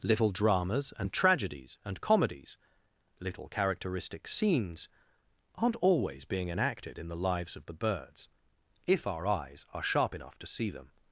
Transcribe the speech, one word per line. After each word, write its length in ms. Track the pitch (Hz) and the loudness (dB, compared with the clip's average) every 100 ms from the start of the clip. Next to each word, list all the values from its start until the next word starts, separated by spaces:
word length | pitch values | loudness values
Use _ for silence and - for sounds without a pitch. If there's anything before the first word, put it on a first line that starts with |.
Little 280 | 101 110 110 | 4 4 4
dramas 640 | 92 107 92 90 117 139 - | 4 4 4 4 0 -2 -4
and 160 | 95 | -2
tragedies 640 | - 185 175 95 71 64 - | 4 4 4 0 -6 -12 -12
and 160 | 101 98 | -8 -8
comedies, 560 | - 214 123 71 71 - _ _ _ _ _ _ | 2 4 4 -2 -14 -20 _ _ _ _ _ _
little 300 | 92 - 76 | -6 -6 -8
characteristic 800 | - 98 92 92 92 - 82 - | 0 0 0 -4 -4 -6 -8 -8
scenes, 600 | - 214 151 95 82 - _ _ _ _ _ _ - | -2 2 2 0 -6 -12 _ _ _ _ _ _ -2
aren't 200 | 233 214 | 0 4
always 460 | 185 165 92 69 - | 4 4 2 -4 -4
being 240 | 95 90 | -2 0
enacted 480 | 87 131 117 - - | 0 0 -2 -10 -8
in 120 | 82 | -8
the 60 | 82 | -2
lives 400 | 92 87 87 - | 0 0 -2 -10
of 100 | 82 | -12
the 80 | |
birds, 560 | 80 110 87 64 - - _ _ _ _ _ - | -2 0 0 -6 -16 -20 _ _ _ _ _ 0
if 200 | 180 - | 0 0
our 200 | 82 92 | -2 0
eyes 400 | 92 69 73 - | 0 -2 -14 -12
are 80 | 82 | -6
sharp 340 | - 151 123 | 0 0 0
enough 240 | 78 65 - | -2 -12 -12
to 80 | - | -10
see 240 | - 110 | -4 -4
them. 220 | 69 69 _ _ | -4 -14 _ _